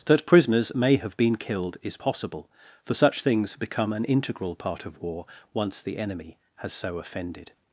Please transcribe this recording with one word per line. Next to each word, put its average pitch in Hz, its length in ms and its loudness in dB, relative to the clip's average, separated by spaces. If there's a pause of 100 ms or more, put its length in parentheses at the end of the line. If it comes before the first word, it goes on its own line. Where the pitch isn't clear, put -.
That 151 200 4
prisoners 117 480 6
may 131 220 4
have 107 200 -6
been 117 200 4
killed 95 460 -6
is 95 160 -8
possible, - 540 -6 (360)
for - 80 -4
such - 280 4
things 110 360 2
become 107 360 -2
an 110 120 -4
integral 120 500 -2
part - 300 -6
of 80 160 -14
war 85 240 -8 (280)
once 104 280 -2
the 90 160 -6
enemy 87 400 -6 (200)
has - 160 -8
so 87 260 -6
offended. 87 520 -10 (220)